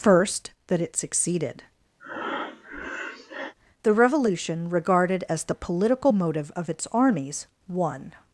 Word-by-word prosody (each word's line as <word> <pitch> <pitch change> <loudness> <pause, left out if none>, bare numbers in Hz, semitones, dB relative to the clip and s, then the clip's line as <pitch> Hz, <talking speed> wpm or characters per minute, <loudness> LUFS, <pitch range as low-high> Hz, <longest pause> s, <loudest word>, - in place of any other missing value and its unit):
First, 190 -3 +5 0.2
that 180 -2 0
it 170 - -5
succeeded: 170 -2 0 2.2
the 215 - +5
Revolution, 210 - +3
regarded 180 +1 +2
as 165 -1 -2
the - - -3
political 230 +10 +2
motive 160 - +1
of 175 -1 -6
its 160 -1 -4
armies, 205 - +1 0.2
won. 170 -7 -4
180 Hz, 110 wpm, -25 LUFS, 165-210 Hz, 2.2 s, First